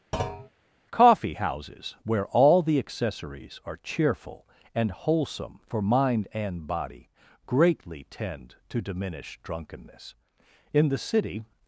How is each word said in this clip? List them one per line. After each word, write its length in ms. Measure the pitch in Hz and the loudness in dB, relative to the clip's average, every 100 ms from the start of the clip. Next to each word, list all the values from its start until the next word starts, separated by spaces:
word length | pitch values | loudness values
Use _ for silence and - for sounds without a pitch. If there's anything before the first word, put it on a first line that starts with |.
| _ - - - - _ _ _ _ | _ -6 -6 -8 -18 _ _ _ _
Coffee 440 | - 240 220 95 | 8 8 8 0
houses, 600 | - 92 69 - - - - | -4 -4 -4 -10 -14 -16 -10
where 220 | 107 110 - | -2 -2 2
all 340 | 113 139 180 | 6 8 6
the 160 | 156 147 | 4 0
accessories 800 | - - 117 - 73 69 - - | -2 -4 -4 -4 -12 -12 -14 -16
are 140 | - 80 | -12 -12
cheerful 720 | - - 151 104 - - _ _ _ | -8 0 0 0 -8 -18 _ _ _
and 180 | 120 113 | -2 -2
wholesome 680 | 92 - 160 143 - 65 65 _ | -2 0 0 -2 -6 -10 -12 _
for 140 | 113 | -2
mind 460 | 101 123 135 117 98 | 2 2 2 0 -2
and 320 | 110 104 87 | -4 -4 -6
body, 440 | 78 85 71 64 - _ - _ | -4 -4 -4 -10 -20 _ -20 _
greatly 600 | - 127 175 160 90 78 | -2 4 4 2 -8 -12
tend 500 | 69 - 104 73 62 - _ | -14 -8 -8 -8 -14 -20 _
to 120 | 120 | -6
diminish 580 | 98 90 98 78 - - | -4 -6 -6 -8 -12 -16
drunkenness. 720 | - 85 78 - - - - - _ _ _ _ _ | -8 -8 -8 -14 -16 -20 -20 -20 _ _ _ _ _
In 160 | 147 151 | 2 2
the 100 | 131 | 0
city 440 | - 220 113 95 113 _ | 0 0 0 -8 -10 _